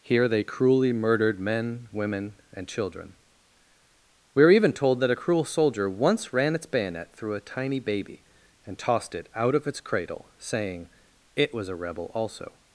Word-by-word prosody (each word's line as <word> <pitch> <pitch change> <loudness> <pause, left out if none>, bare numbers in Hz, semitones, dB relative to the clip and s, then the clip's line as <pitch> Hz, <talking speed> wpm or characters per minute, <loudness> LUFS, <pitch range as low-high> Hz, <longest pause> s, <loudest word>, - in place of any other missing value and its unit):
Here 120 0 +3
they 110 -3 +1
cruelly 130 +2 +3
murdered 110 -2 +2
men, 115 +4 -3
women, 105 -1 -4 0.2
and 95 -2 -11
children. - - -7 1.2
We 140 - +7
are 160 - +10
even 210 +1 +7
told 130 -2 +2
that 130 -1 +3
a - - +3
cruel 165 +5 +1
soldier 135 -13 +1
once 135 - +1
ran 135 +5 +2
its 165 0 -5
bayonet 85 -4 -4
through 105 -2 -6
a 100 - -7
tiny 135 +1 -4
baby, 105 -5 -5 0.4
and - - -13
tossed - - -1
it - - -9
out 120 +4 +1
of 150 -1 +1
its 145 - -5
cradle, - - -5
saying 90 -5 -6 0.5
it 145 -4 +2
was 105 -5 -6
a 95 - -7
rebel 85 0 -8
also! 110 -3 -6
115 Hz, 175 wpm, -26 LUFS, 100-130 Hz, 1.2 s, are